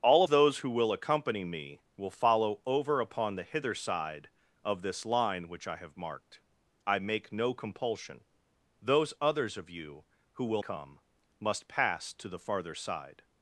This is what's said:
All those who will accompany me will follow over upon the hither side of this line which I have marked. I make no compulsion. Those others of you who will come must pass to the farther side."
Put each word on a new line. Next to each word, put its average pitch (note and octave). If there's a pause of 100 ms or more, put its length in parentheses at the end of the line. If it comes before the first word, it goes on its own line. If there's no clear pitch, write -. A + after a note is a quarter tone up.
All D3
those D3
who C3
will A#2
accompany A2+
me D2+ (160)
will G2
follow A2
over C#3+
upon G#2+
the F2+
hither A#2+
side D#2 (340)
of G2+
this F#2+
line G#2+
which E2+
I E2
have E2
marked. D#2+ (440)
I G2+
make G#2+
no A#2
compulsion. G#2+ (560)
Those D3
others D3
of F2+
you D2+ (300)
who B2+
will G#2+
come D2 (400)
must G#2+
pass G#2
to -
the F2+
farther F2
side." D2 (180)